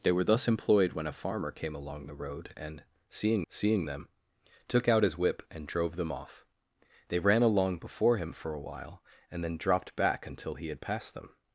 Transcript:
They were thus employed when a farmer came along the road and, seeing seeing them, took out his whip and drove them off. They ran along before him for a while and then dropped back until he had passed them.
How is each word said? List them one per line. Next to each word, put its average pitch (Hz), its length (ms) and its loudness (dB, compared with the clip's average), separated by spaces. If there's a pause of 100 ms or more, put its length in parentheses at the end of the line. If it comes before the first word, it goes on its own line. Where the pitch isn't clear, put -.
They 90 80 4
were 90 120 2
thus 104 240 4
employed 104 460 4
when 80 140 -4
a 76 60 -4
farmer 95 380 -4
came 78 240 -6
along 71 320 -8
the 73 80 -12
road 71 420 -8
and, 78 260 -10 (260)
seeing 107 400 0
seeing 104 360 0
them, 71 240 -8 (580)
took 123 220 2
out 110 140 6
his 85 140 2
whip 87 340 0
and 78 160 -10
drove 85 300 -2
them 82 140 -2
off. 67 340 -10 (640)
They 87 100 0
ran 101 240 4
along 95 360 4
before 113 380 2
him 85 160 -4
for 80 200 -6
a 73 80 -6
while - 420 -10 (280)
and 85 140 -4
then 82 120 -2
dropped 92 380 2
back 95 300 0
until - 300 -8
he 78 140 -6
had 73 120 -8
passed - 320 -6
them. - 220 -14 (200)